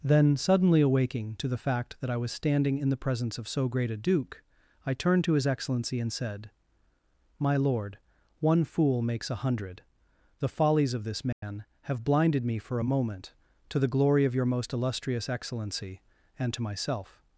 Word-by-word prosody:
Then 145 0 +6
suddenly 180 +2 +5
awaking 130 -5 +1
to - - -3
the 125 -2 -3
fact 120 -2 -3
that 130 - -4
I 120 - -1
was 120 0 -3
standing 140 -2 +1
in 140 -2 0
the 135 - +1
presence 125 -4 -3
of 115 -3 -9
so 135 +1 -1
great 125 -1 -1
a 110 - -5
duke, 145 - -1 0.4
I 135 - -1
turned 180 +6 +3
to 170 - +3
his 145 -3 +3
Excellency 130 -2 -1
and 115 -1 -3
said: 110 -2 -6 0.9
"My 140 -1 +1
lord, 115 -7 0 0.4
one 160 +1 +4
fool 140 -5 +1
makes 115 -1 -3
a 125 0 -5
hundred; 100 -8 -3 0.6
the 135 - -1
follies 150 -4 +3
of 115 - -5
this 110 -1 -5
man 105 -5 -6 0.2
have 130 -5 -5
blinded 145 0 +3
me 120 -2 -1
for 120 +3 -4
a 115 - -1
moment 115 -7 -2 0.4
to - - 0
the 135 -1 +2
glory 140 +2 +4
of 135 -3 +2
your 130 0 +1
most 125 -2 -1
illustrious 125 -2 -2
Excellency 105 -6 -6 0.4
and 125 -3 -2
to 120 - -3
myself. 105 -3 -5
125 Hz, 185 wpm, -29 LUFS, 115-140 Hz, 0.9 s, Then